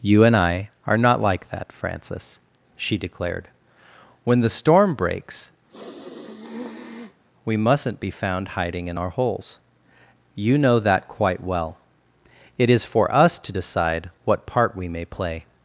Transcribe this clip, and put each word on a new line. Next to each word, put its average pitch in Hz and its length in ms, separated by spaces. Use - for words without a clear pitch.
"You 104 200
and 117 120
I 90 340
are 107 100
not 120 240
like 98 300
that, - 200
Francis," - 680
she - 220
declared. 90 520
"When 123 160
the 117 100
storm 180 460
breaks, - 560
we 110 140
mustn't 120 420
be 95 120
found 95 380
hiding 87 360
in 87 140
our 90 140
holes. - 500
You 113 240
know 123 220
that 101 260
quite 92 340
well. 87 380
It 120 100
is 120 140
for - 320
us 160 240
to - 140
decide 85 580
what - 220
part 117 280
we 92 140
may 85 160
play. 82 440